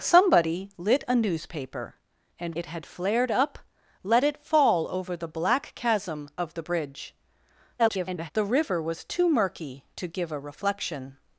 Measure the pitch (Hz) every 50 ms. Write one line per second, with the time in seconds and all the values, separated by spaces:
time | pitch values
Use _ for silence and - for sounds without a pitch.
0 | - - - 349 403 381 254 175 156 160 165 180 190 196 - - 175 202 254 285
1 | - - 254 240 220 202 170 160 - - - - 131 - - 131 117 - - _
2 | _ _ _ _ _ _ _ _ 175 170 165 170 165 156 165 165 156 - - -
3 | 175 196 220 240 254 240 220 220 269 - _ - - _ _ _ _ _ _ _
4 | - 190 226 247 262 294 285 - _ - - 302 285 240 190 170 160 - - 185
5 | 180 175 180 160 170 156 - 165 165 190 233 285 - - _ - - 240 220 202
6 | - 185 156 151 147 143 _ - 175 156 _ 170 160 - 175 170 151 139 139 -
7 | - - _ _ _ _ _ _ _ _ _ _ _ _ _ - 233 220 - 190
8 | 175 - - 160 165 151 _ 220 208 196 233 285 311 - 190 170 156 165 165 -
9 | - - - - 359 349 311 247 202 180 - - 165 139 127 135 _ _ _ -
10 | - 170 165 185 175 156 156 143 139 147 143 - - 196 202 202 - - 165 135
11 | 131 135 135 _ _ _ _